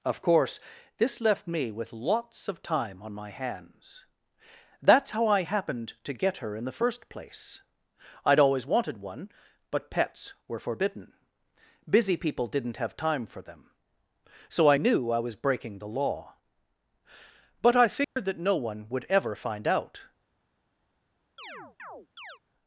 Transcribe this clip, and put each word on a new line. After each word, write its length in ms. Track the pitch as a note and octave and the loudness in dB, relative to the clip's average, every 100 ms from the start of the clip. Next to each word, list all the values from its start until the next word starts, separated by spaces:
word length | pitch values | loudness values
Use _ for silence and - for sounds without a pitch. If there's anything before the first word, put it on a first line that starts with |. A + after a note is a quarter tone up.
Of 180 | C3 A#2+ | -4 -2
course, 380 | - E3 C3 - - - - _ | 4 4 4 -4 -12 -20 -20 _
this 240 | C4 - | 0 2
left 260 | A3+ G3 - | 2 0 -2
me 240 | E3 A#2+ | -2 -2
with 220 | G#2+ A2 | -4 -8
lots 540 | A2+ B2+ A3+ - - - | -4 0 0 -2 -6 -4
of 160 | F3 | -6
time 380 | - D#3 A2+ F#2+ | -2 -2 -2 -8
on 120 | G#2+ | -10
my 160 | G#2 G#2 | -8 -10
hands. 760 | G2 B2+ F#2+ F2+ _ - - - _ _ _ - - _ _ | -6 -6 -6 -12 _ -16 -16 -18 _ _ _ -20 -20 _ _
That's 300 | D3 B3+ - | 6 6 6
how 160 | G#3+ A3+ | 0 2
I 160 | G3+ | 2
happened 540 | F3 G3+ - B2 A2+ - | 2 -2 -2 -6 -6 -10
to 80 | - | -10
get 240 | C3 F#3 - | -2 -2 -2
her 180 | A2 | -6
in 100 | G#2+ | -4
the 60 | B2 | -6
first 380 | - A#3+ - - | -2 -2 -2 -10
place. 520 | G#2+ D#2 - - - _ _ _ _ - - | -14 -12 -8 -8 -10 _ _ _ _ -20 -4
I'd 140 | C3+ C#3+ | 2 6
always 260 | C#3 C3+ | 6 4
wanted 360 | B2 G#3+ A3 A2 | 0 0 0 -8
one, 280 | G2 G#2 G3+ _ _ _ _ | -10 -10 -14 _ _ _ _
but 200 | D3 - | -6 -2
pets 440 | F3 C#3+ - - - - | -2 -2 -4 -10 -12 -10
were 140 | A2+ | -6
forbidden. 520 | - G#2+ - G#2+ F#2 _ _ _ _ _ _ _ - | -6 -2 -4 -4 -18 _ _ _ _ _ _ _ 2
Busy 280 | G3 G3 F3 | 4 4 0
people 300 | D#3+ C3+ A#2+ | 0 -2 -2
didn't 300 | C#3+ A#2+ A2 | 0 -2 -4
have 180 | A#2 | -6
time 300 | - D#3+ D3 | -2 -2 -2
for 160 | A2+ G2 | -4 -12
them. 300 | F2 E2 _ _ _ _ _ _ _ - - | -14 -18 _ _ _ _ _ _ _ -20 -4
So 220 | - D3+ | 4 6
I 80 | |
knew 360 | C#3+ F#3+ D#3+ A#2 | 6 4 2 2
I 80 | A#2 | 0
was 180 | A#2+ G#2+ | -2 -2
breaking 420 | C#3 B2+ A2+ G2 | 0 0 -4 -10
the 100 | G#2 | -8
Law. 460 | A#2+ C#3 F#2+ - _ _ _ _ _ _ _ _ - - - _ _ | -2 -2 -2 -10 _ _ _ _ _ _ _ _ -20 -20 -20 _ _
But 120 | A#3+ | 4
I 140 | B3 A#3 | 6 4
figured 380 | - C#4+ - F#3 | 4 -2 -2 -4
that 120 | E3+ | -2
no 180 | F3+ F3+ | 0 0
one 300 | A#2 G#2+ G#2+ | 0 -6 -6
would 180 | B2+ - | -6 2
ever 260 | F#3+ B2 | 0 0
find 320 | G#2 A#2+ G#2 G#2+ | -4 -6 -2 0
out. 400 | F3+ - - - _ _ _ _ _ _ _ _ _ _ _ _ - G5+ B4+ E4+ _ - A4 F4 - - B4+ _ _ | 0 -2 -16 -20 _ _ _ _ _ _ _ _ _ _ _ _ -20 -18 -18 -20 _ -18 -16 -20 -20 -18 -20 _ _